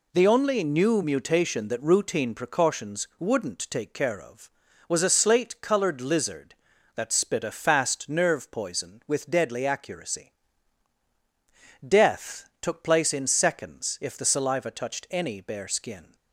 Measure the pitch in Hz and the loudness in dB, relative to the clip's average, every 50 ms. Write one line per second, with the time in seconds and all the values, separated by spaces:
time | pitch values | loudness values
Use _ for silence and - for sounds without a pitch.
0 | _ _ - 175 180 202 226 254 277 277 269 233 170 147 147 160 185 226 233 208 | _ _ 2 4 6 6 6 4 2 2 0 0 0 0 2 2 4 4 4 2
1 | 175 151 139 135 - - 160 170 175 - - 120 107 104 120 120 139 156 180 202 | 2 0 -2 -2 0 2 2 2 2 0 -2 -4 -4 -4 -6 -4 4 4 4 4
2 | 196 - - 160 131 117 107 - 123 - - - 170 160 - - 113 101 104 101 | 4 0 -2 -2 -2 -2 -4 -8 -10 -6 0 2 2 2 2 -2 -10 -10 -10 -10
3 | - _ _ _ 170 190 262 277 - - 92 - - _ - 127 107 _ _ - | -10 _ _ _ -2 0 0 0 0 -4 -8 -8 -12 _ -6 -6 -6 _ _ -4
4 | 147 123 104 90 - 60 - - - _ _ _ _ _ _ _ _ _ 170 160 | -2 -2 -2 -6 -12 -20 -20 -20 -20 _ _ _ _ _ _ _ _ _ 0 2
5 | 175 180 - - - 214 233 254 240 - - _ - - 214 202 196 185 156 127 | 2 2 2 2 4 4 4 4 2 -4 -12 _ -2 0 2 2 2 0 -2 -4
6 | 123 135 165 160 123 107 87 73 67 _ - _ _ _ _ _ _ _ _ - | -2 0 0 0 0 -4 -8 -12 -18 _ -20 _ _ _ _ _ _ _ _ -8
7 | 113 _ - - - _ 127 113 113 107 - - - 165 156 139 127 - - _ | -4 _ 0 -2 0 _ -2 -2 -2 -6 -8 -2 2 4 4 4 2 0 -4 _
8 | - - 147 165 180 175 160 131 - _ - 113 104 92 87 - 87 85 98 113 | -6 -6 -2 0 2 0 0 -2 -4 _ -8 -8 -8 -6 -6 -8 -8 -8 -18 -20
9 | _ - 147 139 - - 151 175 160 127 120 120 131 139 139 - - - 98 85 | _ -2 -2 -2 -2 -2 0 0 0 0 -2 -4 -2 -2 -2 -4 -6 -16 -16 -14
10 | 80 - - - - _ _ _ _ _ _ _ _ _ _ _ _ _ _ _ | -8 -8 -8 -8 -10 _ _ _ _ _ _ _ _ _ _ _ _ _ _ _
11 | _ _ _ _ _ _ _ _ _ _ _ _ - - - _ - 127 185 208 | _ _ _ _ _ _ _ _ _ _ _ _ -20 -20 -20 _ 0 4 6 6
12 | 214 151 95 - - - - - - _ _ _ - 175 165 - - 160 160 165 | 6 6 4 -2 -12 -14 -16 -16 -18 _ _ _ -8 -8 -8 -6 2 2 2 4
13 | 160 - - 139 135 127 - - - 170 - - - 82 71 65 - - - - | 4 0 -2 -2 -2 -2 0 2 2 0 0 -2 -16 -16 -14 -10 -8 -8 -8 -6
14 | 147 127 - - 131 - - 143 135 131 131 131 - 117 - - 131 117 - - | -8 -10 -8 -2 -2 0 0 0 0 -2 -2 -2 -4 -8 -8 -8 -10 -8 -8 -12
15 | - _ - 175 180 139 104 98 95 - 110 101 98 95 - - - 123 104 87 | -10 _ -6 -4 -4 -4 -8 -10 -10 -8 -8 -8 -6 -6 -6 -6 -6 -8 -14 -14
16 | 78 _ _ _ _ _ | -16 _ _ _ _ _